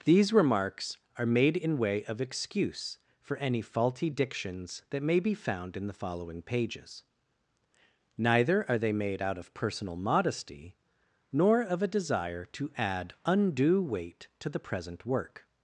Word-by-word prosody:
These 195 +7 +7
remarks 115 - +3 0.2
are 120 - -1
made 125 +7 +5
in 160 -3 0
way 105 -3 +1
of 110 -1 -6
excuse 130 -1 -3 0.2
for 140 - -5
any 130 -4 0
faulty 125 - 0
dictions 95 - -4
that 140 0 -3
may 170 +4 +4
be 215 +1 +1
found 90 - -5
in 100 +1 -5
the 100 - -7
following 85 -1 -8
pages. 120 +3 -4 1.1
Neither 120 - +4
are 120 - +4
they 110 -1 +1
made 100 -2 -2
out 95 -1 -2
of 90 - -14
personal 105 -6 -4
modesty 85 -2 -1 0.6
nor 205 - +6
of 180 -4 -2
a 205 - +3
desire 90 - -2
to 145 +2 -7
add 90 -2 -2
undue 180 -1 +4
weight 85 - -6
to - - -5
the - - -3
present 85 +2 -8
work. 125 -9 -3
120 Hz, 155 wpm, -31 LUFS, 95-160 Hz, 1.1 s, These